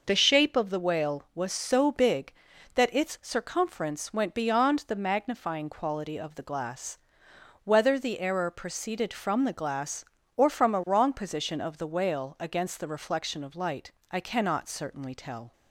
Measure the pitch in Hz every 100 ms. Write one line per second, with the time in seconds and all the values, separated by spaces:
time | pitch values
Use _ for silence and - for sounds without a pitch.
0 | - 196 - 277 294 254 202 185 175 165
1 | 147 143 - - 185 - - 254 294 -
2 | 247 143 - _ _ - - - 240 262
3 | 302 - - 240 - 339 359 - 156 151
4 | - 214 202 233 226 226 262 294 - 202
5 | 190 202 226 226 175 160 151 - 160 151
6 | 151 151 156 151 147 143 120 127 - -
7 | _ _ _ - - _ - 220 226 269
8 | 254 214 185 190 175 - 175 - - 220
9 | 214 - - 214 262 - 151 139 143 -
10 | - _ _ - 294 - 240 202 180 202
11 | 269 269 190 151 - 156 143 151 160 165
12 | 190 147 135 160 170 175 180 - 156 151
13 | - 160 - 160 139 165 180 135 - _
14 | _ 185 - 240 196 151 - - 147 -
15 | 135 127 - 117 120 _ _